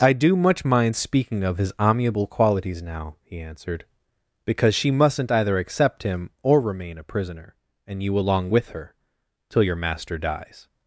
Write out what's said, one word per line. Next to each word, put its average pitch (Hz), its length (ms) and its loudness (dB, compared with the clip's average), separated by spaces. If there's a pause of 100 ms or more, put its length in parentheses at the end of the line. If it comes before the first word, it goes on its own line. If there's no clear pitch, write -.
"I 135 100 6
do 147 220 4
much 180 300 2
mind 120 300 4
speaking 110 480 -2
of 92 160 -2
his 95 200 0
amiable 107 460 2
qualities 95 560 0
now," 82 400 -10
he - 180 -14
answered; 80 460 -10 (600)
"because 113 280 2
she - 180 0
mustn't 139 380 2
either 101 300 2
accept - 440 -2
him 90 280 -4 (100)
or 143 200 4
remain 90 360 -6
a 80 60 -16
prisoner, 87 520 -8 (300)
and 98 160 -10
you 98 160 0
along 95 360 0
with 117 180 0
her, - 240 -14 (560)
till 110 140 2
your 90 100 0
master 82 460 -6
dies. - 480 -10 (180)